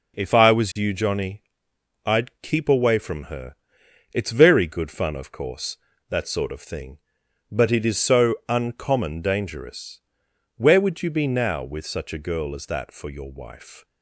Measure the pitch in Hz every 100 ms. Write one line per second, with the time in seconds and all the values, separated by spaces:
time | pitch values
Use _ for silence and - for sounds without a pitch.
0 | _ - 98 117 113 113 107 107 104 92
1 | 107 101 95 101 _ _ _ _ _ _
2 | - 113 123 _ - 160 151 135 120 110
3 | - 78 69 73 64 - _ _ _ _
4 | _ - - 117 165 143 85 - 78 -
5 | 85 71 69 - 64 64 - - _ _
6 | _ 90 - 87 67 65 - 78 65 71
7 | _ _ _ _ _ 107 113 117 113 104
8 | - 123 120 110 - 120 120 - - 135
9 | 82 80 95 98 101 73 64 - - -
10 | _ _ _ _ _ _ 131 190 196 170
11 | 175 156 143 123 113 76 65 76 - 87
12 | - 80 76 82 73 71 - 73 60 -
13 | 78 71 67 67 58 - - - _ _